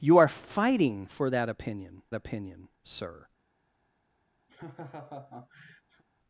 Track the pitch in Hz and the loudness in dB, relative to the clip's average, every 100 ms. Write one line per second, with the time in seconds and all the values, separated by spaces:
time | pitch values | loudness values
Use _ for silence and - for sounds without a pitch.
0 | 143 175 156 - - - 233 254 143 101 | 8 8 8 4 -6 0 2 4 2 0
1 | 95 - 135 127 113 110 - 104 92 90 | -10 -4 0 0 -2 -4 -8 -8 -12 -18
2 | _ 110 - 110 98 87 92 _ - - | _ -10 -8 -10 -10 -14 -20 _ -16 -10
3 | 87 78 - _ _ _ _ _ _ _ | -10 -12 -20 _ _ _ _ _ _ _
4 | _ _ _ _ _ _ 170 - 151 151 | _ _ _ _ _ _ -20 -16 -16 -16
5 | 135 143 135 123 - - - - _ _ | -16 -18 -16 -20 -20 -20 -20 -20 _ _
6 | _ _ | _ _